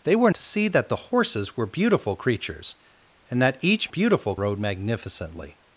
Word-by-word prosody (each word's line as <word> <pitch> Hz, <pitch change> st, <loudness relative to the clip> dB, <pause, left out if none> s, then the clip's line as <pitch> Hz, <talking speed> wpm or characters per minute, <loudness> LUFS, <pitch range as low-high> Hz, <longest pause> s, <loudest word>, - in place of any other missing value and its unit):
They -, -, +4 dB
were 230 Hz, -1 st, +6 dB
to 175 Hz, -, 0 dB
see 210 Hz, 0 st, +1 dB
that -, -, +2 dB
the -, -, 0 dB
horses 125 Hz, -, -1 dB
were 115 Hz, -2 st, -1 dB
beautiful 110 Hz, -, +1 dB
creatures -, -, -3 dB, 0.6 s
and 125 Hz, +1 st, 0 dB
that 130 Hz, +1 st, +3 dB
each 210 Hz, +5 st, +3 dB
beautiful 165 Hz, -, +1 dB
rode 100 Hz, +1 st, -2 dB
magnificently. 105 Hz, +1 st, -5 dB
125 Hz, 165 wpm, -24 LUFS, -, 0.6 s, were